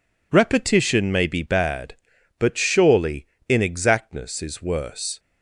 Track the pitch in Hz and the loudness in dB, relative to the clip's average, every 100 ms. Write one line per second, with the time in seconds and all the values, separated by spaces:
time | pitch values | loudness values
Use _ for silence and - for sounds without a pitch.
0 | _ _ _ 151 233 - - 202 - 117 | _ _ _ 2 2 -2 2 0 2 0
1 | 98 95 87 85 78 95 82 67 62 - | 0 0 0 -2 -2 -2 -2 -6 -12 -20
2 | _ _ _ _ 120 - - - 175 110 | _ _ _ _ -2 -2 -2 4 6 4
3 | 80 73 _ _ - 123 98 87 104 113 | 2 -8 _ _ -2 0 0 -2 0 0
4 | _ 69 60 - 80 - 85 82 64 - | _ -14 -12 -12 -12 -10 -6 -6 -6 -12
5 | - - _ _ | -12 -12 _ _